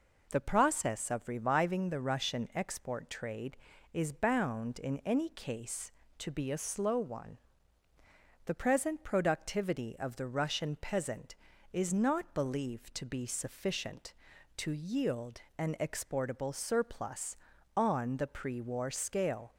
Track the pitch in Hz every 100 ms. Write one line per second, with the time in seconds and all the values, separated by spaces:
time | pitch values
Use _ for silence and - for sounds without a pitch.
0 | _ _ - 139 - 202 285 311 131 110
1 | - 120 - 120 117 143 175 185 185 151
2 | 131 131 - 127 110 120 113 - - 120
3 | - - 117 110 123 - - - - 165
4 | 156 143 220 254 160 110 117 123 135 139
5 | 180 254 330 - - 113 117 - - -
6 | - - - 147 131 151 - - 202 247
7 | 170 117 107 110 _ _ _ _ _ _
8 | - - - - - 170 247 269 311 311
9 | - 196 175 156 - 202 190 151 117 -
10 | 131 120 127 131 147 - 151 147 - 202
11 | 151 113 - - - - - 180 180 190
12 | 247 320 - - 135 139 131 113 - -
13 | 127 131 123 - 135 - 196 - - 127
14 | - - - - - - 156 151 170 254
15 | 240 120 120 120 - - 160 156 156 -
16 | - 139 131 127 135 139 - 233 233 -
17 | - - - - - - _ - 220 143
18 | 120 131 143 - 135 120 120 123 127 -
19 | - 196 180 113 113